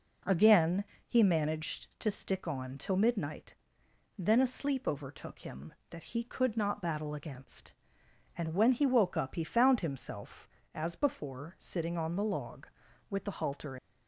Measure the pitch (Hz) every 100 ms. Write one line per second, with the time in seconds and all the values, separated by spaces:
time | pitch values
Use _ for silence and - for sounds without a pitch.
0 | _ _ - 170 214 196 160 185 - -
1 | _ 240 202 165 151 156 - - - _
2 | 220 - - 190 - 131 127 139 - 185
3 | 226 240 147 156 - - _ _ _ _
4 | _ - 175 233 254 - 285 262 - 143
5 | 139 - - - 147 131 151 - _ 165
6 | - 226 240 - 254 220 208 - 175 156
7 | 151 147 151 127 - - - _ _ _
8 | _ _ _ - 160 165 233 247 277 247
9 | 185 170 131 - 160 233 262 254 156 135
10 | - 104 110 - - _ _ - 165 -
11 | 285 - 143 131 156 - - 180 165 170
12 | 160 175 214 165 120 135 - _ _ -
13 | _ 196 196 - 151 139 147 127 _ _